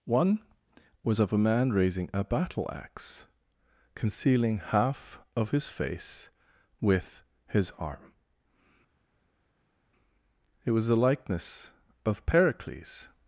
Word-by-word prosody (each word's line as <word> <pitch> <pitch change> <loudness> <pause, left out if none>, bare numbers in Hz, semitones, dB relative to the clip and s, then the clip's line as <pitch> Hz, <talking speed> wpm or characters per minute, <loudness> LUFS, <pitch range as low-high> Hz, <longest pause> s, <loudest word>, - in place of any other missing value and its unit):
One 185 - +3 0.6
was 110 -1 +1
of 105 -4 +3
a 105 - +2
man 115 +4 +4
raising 95 -3 +1
a 100 0 0
battle 100 - -2
axe, - - -8 0.7
concealing 115 0 +2
half 115 +7 -1 0.2
of 110 -3 -1
his 145 +1 +1
face - - -4 0.5
with 95 -4 +1 0.2
his 100 -4 +2
arm. - - -9 2.5
It - - +1
was 115 0 +2
a 115 - +6
likeness 125 - 0 0.3
of 110 -1 -1
Pericles. 170 -4 +2
110 Hz, 105 wpm, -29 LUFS, 105-130 Hz, 2.5 s, a